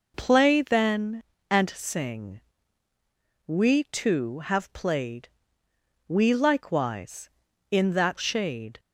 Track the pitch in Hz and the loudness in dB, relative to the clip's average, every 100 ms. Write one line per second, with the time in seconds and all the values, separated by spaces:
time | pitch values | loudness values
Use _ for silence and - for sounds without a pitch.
0 | _ - - 254 277 294 277 226 220 214 | _ -12 4 6 6 4 2 0 2 -2
1 | 214 226 _ _ _ 196 190 - - - | -6 -8 _ _ _ 2 2 -4 -8 -6
2 | 131 113 101 98 _ _ _ _ _ _ | -6 -8 -12 -14 _ _ _ _ _ _
3 | _ _ _ _ - 165 226 277 285 - | _ _ _ _ -6 2 4 2 0 -4
4 | 240 156 117 135 151 196 - - 185 151 | 0 0 -2 -8 -4 -4 -4 -6 -4 -2
5 | 123 120 - _ _ _ _ _ _ _ | -4 -12 -16 _ _ _ _ _ _ _
6 | _ 175 226 240 294 285 - 156 127 104 | _ 2 2 4 2 0 0 -2 -2 -6
7 | - - - _ _ _ _ 196 190 180 | -10 -16 -20 _ _ _ _ 0 2 2
8 | 175 - - 226 190 117 110 - _ | -2 -2 -4 -4 -4 -6 -12 -16 _